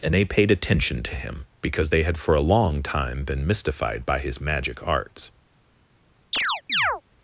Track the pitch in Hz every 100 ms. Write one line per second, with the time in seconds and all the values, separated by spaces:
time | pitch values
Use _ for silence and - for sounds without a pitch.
0 | 78 87 101 - 104 98 - - - 62
1 | 55 - - - - _ - 82 78 80
2 | 80 78 - 76 73 110 98 71 69 76
3 | 64 64 69 69 73 104 - - 60 55
4 | 62 67 69 64 73 73 62 60 - 71
5 | 50 - - _ _ _ _ _ _ _
6 | _ _ _ - 807 - - 1077 988 440
7 | _ _